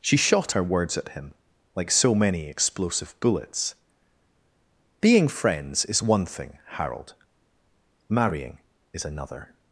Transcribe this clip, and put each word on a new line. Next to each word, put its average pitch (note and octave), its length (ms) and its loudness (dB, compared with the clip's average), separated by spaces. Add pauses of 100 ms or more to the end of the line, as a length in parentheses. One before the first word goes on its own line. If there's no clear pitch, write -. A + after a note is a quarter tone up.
She - 160 2
shot - 360 2
her F#2+ 140 0
words F2 340 0
at - 120 -10
him C#2+ 240 -14 (420)
like F2 160 -4
so A#2+ 240 4
many F#2 320 2
explosive - 720 -6
bullets. - 560 -2 (1200)
"Being G#3 280 6
friends D2 580 -2
is - 160 -2
one G#2+ 240 2
thing, - 320 -12 (120)
Harold. - 440 -8 (960)
Marrying F#2 520 0 (300)
is - 140 -10
another." C#2+ 500 -10 (160)